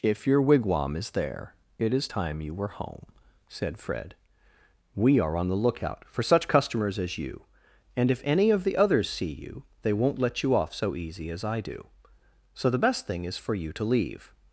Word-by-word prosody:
"If 105 Hz, -1 st, +1 dB
your 140 Hz, +1 st, +5 dB
wigwam 95 Hz, -, +3 dB
is 80 Hz, -, -5 dB
there, -, -, -5 dB, 0.2 s
it 110 Hz, +2 st, 0 dB
is 135 Hz, +1 st, +1 dB
time 85 Hz, -10 st, -4 dB
you 75 Hz, 0 st, -7 dB
were 100 Hz, +4 st, -4 dB
home," -, -, -11 dB, 0.4 s
said -, -, -6 dB
Fred. -, -, -7 dB, 0.8 s
"We 130 Hz, +6 st, +6 dB
are 80 Hz, -7 st, 0 dB
on 85 Hz, +1 st, -1 dB
the 95 Hz, -, 0 dB
lookout 120 Hz, +3 st, -1 dB
for 120 Hz, -, -3 dB
such 170 Hz, +8 st, +5 dB
customers 115 Hz, -9 st, +2 dB
as 90 Hz, -2 st, -3 dB
you, -, -, -8 dB, 0.5 s
and 125 Hz, +1 st, +3 dB
if 130 Hz, -1 st, +1 dB
any 175 Hz, +10 st, +4 dB
of 205 Hz, -4 st, +4 dB
the 195 Hz, -, 0 dB
others 195 Hz, -, +4 dB
see 90 Hz, -4 st, -4 dB
you 70 Hz, -, -13 dB, 0.2 s
they 110 Hz, -, +1 dB
won't 125 Hz, +7 st, +1 dB
let 120 Hz, -1 st, 0 dB
you 135 Hz, -2 st, +3 dB
off 80 Hz, -, 0 dB
so -, -, -3 dB
easy 80 Hz, -1 st, -8 dB
as 85 Hz, +4 st, -7 dB
I 110 Hz, +1 st, -2 dB
do. 105 Hz, -, -9 dB, 0.7 s
So 130 Hz, -, +1 dB
the 125 Hz, 0 st, +1 dB
best 250 Hz, 0 st, +2 dB
thing 90 Hz, 0 st, -5 dB
is 90 Hz, +2 st, -5 dB
for 110 Hz, -, -3 dB
you 80 Hz, -5 st, -6 dB
to -, -, -6 dB
leave." 115 Hz, -4 st, -1 dB
110 Hz, 205 wpm, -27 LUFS, 90-130 Hz, 0.8 s, We